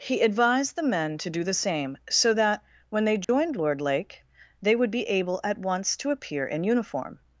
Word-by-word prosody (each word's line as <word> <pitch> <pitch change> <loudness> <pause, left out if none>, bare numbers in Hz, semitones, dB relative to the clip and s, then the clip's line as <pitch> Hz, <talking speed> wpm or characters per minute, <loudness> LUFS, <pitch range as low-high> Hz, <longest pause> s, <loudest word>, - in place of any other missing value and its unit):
He 260 - -1
advised 240 +5 +3
the 330 -5 0
men 155 -6 -1
to 180 - -5
do 170 0 -3
the 195 +2 -2
same 155 -8 -1
so 230 -2 +6
that, 215 -1 +2 0.3
when 215 0 0
they 215 0 +2
joined 275 - +1
Lord 150 - -1
Lake, 145 +6 -3 0.4
they 210 +3 +4
would 245 0 +2
be 235 +1 -3
able 185 -2 0
at 205 +1 -2
once 190 0 0
to 280 - -4
appear 150 - -3
in 150 +5 -4
uniform. 230 +2 -2
205 Hz, 205 wpm, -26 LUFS, 170-235 Hz, 0.4 s, so